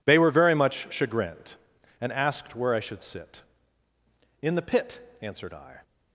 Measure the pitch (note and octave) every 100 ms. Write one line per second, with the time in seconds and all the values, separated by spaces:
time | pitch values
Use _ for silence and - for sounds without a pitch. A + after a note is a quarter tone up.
0 | - D#3 E3 C#3+ E3+ D3+ C3+ - - -
1 | B2+ A2+ F2+ D#2 - - _ _ _ _
2 | B2 B2+ C#3+ C#3 - A2+ B2 A2+ - G#2
3 | - F2+ D#2+ - _ _ _ _ _ _
4 | _ _ _ _ D3+ E3+ E3+ - - -
5 | - _ G#2+ F#2+ F2+ D#2 - B2+ _ _
6 | _